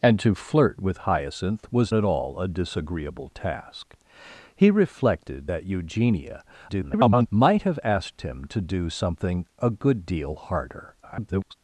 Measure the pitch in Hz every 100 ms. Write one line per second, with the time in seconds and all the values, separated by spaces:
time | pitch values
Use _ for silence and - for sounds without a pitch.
0 | 123 107 113 95 - 156 127 - 95 90
1 | - 82 69 - 92 107 - 120 117 110
2 | 104 76 65 69 92 85 87 90 76 85
3 | 73 - 65 - 95 71 - - - -
4 | _ - - - - _ 202 208 180 -
5 | 123 87 - 67 71 85 95 95 82 110
6 | 120 95 - - _ - - 101 - 214
7 | 104 120 117 104 139 208 202 156 113 101
8 | - - 80 65 71 110 82 95 85 -
9 | 92 82 95 90 - _ 120 104 139 120
10 | 85 87 69 73 - 85 62 - - _
11 | - - 107 95 - -